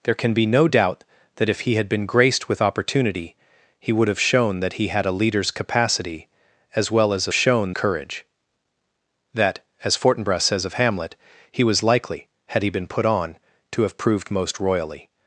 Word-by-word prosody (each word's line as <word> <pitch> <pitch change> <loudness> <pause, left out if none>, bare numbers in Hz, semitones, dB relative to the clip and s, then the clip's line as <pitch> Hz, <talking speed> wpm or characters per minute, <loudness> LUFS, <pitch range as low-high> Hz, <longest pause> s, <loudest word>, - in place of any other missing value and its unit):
There 115 - +1
can 120 -2 -1
be 115 0 +3
no 130 +9 +5
doubt 125 - +2 0.3
that - - 0
if - - -2
he 120 - 0
had 110 -2 -1
been 105 -1 -2
graced 125 +4 +3
with - - -1
opportunity 100 -4 -1 0.5
he 115 - -1
would 110 0 +2
have 105 - -1
shown 115 -8 +2
that 95 -1 -3
he 105 -2 -2
had 100 -1 -1
a 95 - 0
leader's 105 0 0
capacity 90 -9 -2 0.5
as 110 -1 0
well 110 -3 +3
as 95 -1 -1
a - - -5
shown 115 -8 +2
courage 90 - -4 1.1
that, - - +1 0.2
as - - +2
Fortinbras 105 -9 +1
says 100 -2 +2
of 95 - -7
Hamlet, 100 -10 -1 0.4
"He 130 - +1
was 110 -2 +3
likely 120 +2 0 0.2
had - - -1
he 100 - +1
been 90 -3 -6
put 115 - -3
on 85 -7 -1 0.3
to - - 0
have - - -3
proved 105 -4 -1
most 95 -2 -3
royally." 95 -5 -3
105 Hz, 190 wpm, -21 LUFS, 95-115 Hz, 1.1 s, no